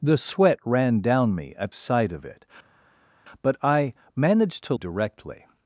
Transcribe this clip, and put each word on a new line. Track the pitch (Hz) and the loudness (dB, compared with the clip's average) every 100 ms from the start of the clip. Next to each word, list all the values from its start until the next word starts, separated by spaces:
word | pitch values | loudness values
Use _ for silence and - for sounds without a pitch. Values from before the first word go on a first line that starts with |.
"The | 143 156 | 2 0
sweat | - - 185 - | 0 2 2 2
ran | 117 123 127 113 | 0 0 2 2
down | 107 127 117 | 2 2 2
me | 90 69 - | 0 -6 -8
at | 98 | -10
sight | - - 123 107 | -10 -2 0 0
of | 80 | -6
it, | - - _ - _ _ _ _ _ _ - - | -14 -20 _ -20 _ _ _ _ _ _ -20 -4
but | 131 135 | -2 0
I | 139 147 139 - _ - | 0 0 -2 -8 _ -2
managed | 151 220 214 - | 2 2 0 -4
to | - | -6
directly." | 127 90 90 107 - - - _ _ | -6 -4 -4 -4 -6 -18 -18 _ _